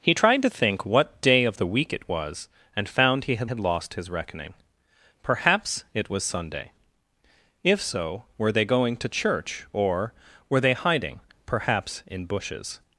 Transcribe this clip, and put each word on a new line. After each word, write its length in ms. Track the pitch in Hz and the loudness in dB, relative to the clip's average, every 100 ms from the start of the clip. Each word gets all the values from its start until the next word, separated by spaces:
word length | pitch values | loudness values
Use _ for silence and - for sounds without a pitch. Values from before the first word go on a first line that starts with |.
He 140 | - | 2
tried 260 | 131 220 269 | 6 6 6
to 80 | 254 | 2
think 340 | - 110 95 | 2 0 0
what 380 | 98 120 156 - | 2 2 2 0
day 220 | 135 127 | 4 6
of 140 | 120 104 | 4 0
the 100 | 90 | -2
week 260 | 113 156 | 0 -2
it 160 | - - | -6 -4
was, 400 | 85 76 73 - _ _ | -6 -4 -10 -16 _ _
and 140 | - 101 | -8 -4
found 360 | - 131 135 | 2 2 2
he 100 | 131 | -2
had 160 | 113 | -4
had 160 | 123 120 | -4 -2
lost 340 | 95 85 - | -2 -2 -4
his 160 | - 90 | -10 -6
reckoning. 440 | 87 82 80 76 - _ _ _ _ _ _ | -6 -8 -12 -14 -16 _ _ _ _ _ _
Perhaps 640 | - 123 175 202 - - - | -2 2 4 2 0 -8 -4
it 160 | 110 104 | -4 -2
was 140 | 98 | -4
Sunday. 480 | - 90 82 76 - _ _ _ _ _ _ _ _ _ | -2 -4 -4 -8 -10 _ _ _ _ _ _ _ _ _
If 180 | 175 196 | 0 0
so, 440 | - 95 82 95 - - | 0 -4 -4 -8 -12 -2
were 160 | 110 | 0
they 120 | 110 | 2
going 320 | 107 127 120 120 | 2 2 2 -2
to 100 | - | -4
church 580 | - 214 101 - - - | -2 0 -2 -4 -14 -6
or, 400 | 104 98 87 107 _ - - _ | 0 0 0 -4 _ -20 -20 _
were 120 | 135 | 2
they 140 | 127 | 2
hiding, 460 | 123 175 160 82 - _ _ - | 2 0 0 -4 -10 _ _ -6
perhaps 560 | 113 - 107 - - - | -4 0 -2 -2 -14 -10
in 180 | 95 87 | -10 -6
bushes? 540 | 101 - 60 - - _ | -6 -6 -10 -12 -14 _